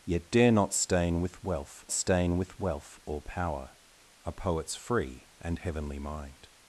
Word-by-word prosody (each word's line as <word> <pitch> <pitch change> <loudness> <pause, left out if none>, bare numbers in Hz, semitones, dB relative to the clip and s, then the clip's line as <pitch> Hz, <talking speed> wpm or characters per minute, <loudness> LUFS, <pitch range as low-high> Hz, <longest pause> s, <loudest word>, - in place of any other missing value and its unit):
Yet 85 -1 -3
dare 120 0 +9
not 100 -3 +5
stain 85 -3 +3
with 90 0 -5
wealth - - -5
stain 90 -1 +3
with 95 0 -4
wealth - - -5
or 75 0 -6
power 75 -8 -5 0.5
A - - -6
poet's 85 -5 -2
free 65 -1 -3
and 85 0 -5
heavenly 75 -5 -6
mind. 70 -1 -11
85 Hz, 155 wpm, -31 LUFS, 75-90 Hz, 0.5 s, dare